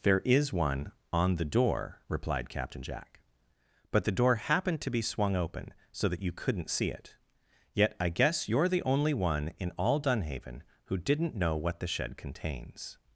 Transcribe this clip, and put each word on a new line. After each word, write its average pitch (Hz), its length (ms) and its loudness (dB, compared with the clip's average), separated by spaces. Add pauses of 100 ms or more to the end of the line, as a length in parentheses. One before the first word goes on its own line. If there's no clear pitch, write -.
"There 98 180 4
is 135 300 4
one, 71 400 0 (220)
on 90 220 4
the 82 100 0
door," 73 640 0
replied 71 400 -2
Captain 65 320 -6
Jack. - 380 -10 (720)
"But 107 140 2
the 110 60 2
door 123 240 4
happened 160 460 0
to - 80 -4
be 117 120 0
swung 101 340 0
open, 82 380 -2 (180)
so - 160 -2
that 85 140 0
you 90 100 0
couldn't 92 380 -4
see 98 200 -2
it. - 280 -12 (560)
Yet 104 260 2
I 90 100 2
guess 135 400 0
you're 143 200 2
the 180 140 0
only 147 300 2
one 82 460 0
in 90 180 -2
all 120 220 2
Dunhaven 80 640 -2 (220)
who 98 120 -2
didn't 147 380 0
know 87 200 2
what 80 240 -2
the 87 80 -4
shed - 300 -4
contains." - 800 -8 (180)